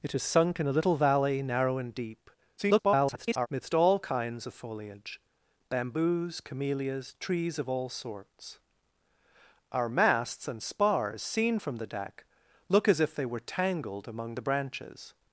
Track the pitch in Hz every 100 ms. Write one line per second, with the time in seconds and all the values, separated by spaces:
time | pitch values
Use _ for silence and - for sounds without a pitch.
0 | 151 131 - 165 170 170 143 139 185 151
1 | 143 139 139 135 135 123 131 131 123 120
2 | 113 110 _ _ _ - 202 214 196 143
3 | 139 - - 226 123 131 - 165 175 196
4 | - 127 117 120 113 - 117 107 104 101
5 | - - _ _ _ _ _ 127 123 135
6 | 170 175 175 165 - 135 139 139 135 135
7 | 131 - - 175 170 156 127 131 127 -
8 | 123 101 98 _ - - _ _ _ _
9 | _ _ _ _ - _ _ 131 117 127
10 | 208 120 120 - - 113 - - 208 165
11 | 104 104 - - 233 226 - 117 110 107
12 | 98 - _ _ _ _ _ 196 202 151
13 | 156 - 127 117 - - 190 175 120 101
14 | 110 113 117 117 117 139 139 - - -
15 | - _ _